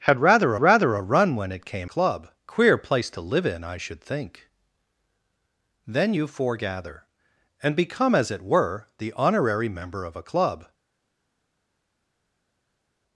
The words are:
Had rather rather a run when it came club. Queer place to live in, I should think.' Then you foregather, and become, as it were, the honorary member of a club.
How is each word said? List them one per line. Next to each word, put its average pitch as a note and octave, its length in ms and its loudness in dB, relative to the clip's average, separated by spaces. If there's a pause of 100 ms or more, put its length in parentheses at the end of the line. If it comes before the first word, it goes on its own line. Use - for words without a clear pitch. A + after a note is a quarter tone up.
Had C#3 140 4
rather E3 400 4
rather E3+ 360 4
a G2+ 80 -2
run C#3+ 340 2
when F#2+ 160 -4
it F#2 140 -12
came F2+ 240 -8
club. G#2+ 460 -4 (160)
Queer A3 320 4
place - 320 -2
to - 100 -12
live B2+ 260 -2
in, E2+ 180 -4
I F2+ 140 -10
should - 220 -12
think.' - 480 -10 (1400)
Then E3+ 260 0
you D3+ 140 0
foregather, G#2 800 -6 (540)
and D3 140 0
become, A3 380 0
as C3+ 160 2
it F#2+ 120 -6
were, G#2+ 440 0 (120)
the A2 160 -6
honorary A#2+ 540 0
member F2 360 -8
of E2 120 -10
a E2+ 60 -12
club. A#2+ 460 -2 (2500)